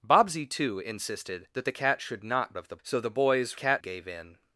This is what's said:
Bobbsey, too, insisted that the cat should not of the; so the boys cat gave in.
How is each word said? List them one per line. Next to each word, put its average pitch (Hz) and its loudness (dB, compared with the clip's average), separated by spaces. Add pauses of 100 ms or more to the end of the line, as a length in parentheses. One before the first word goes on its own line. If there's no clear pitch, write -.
Bobbsey, 160 6
too, 117 -2
insisted 95 -8
that 127 -6
the 131 0
cat 135 0
should 104 -10
not 117 -2
of 87 -10
the; 104 -12
so - -2
the 110 -4
boys 127 0
cat 135 0
gave 92 -10
in. 85 -14 (180)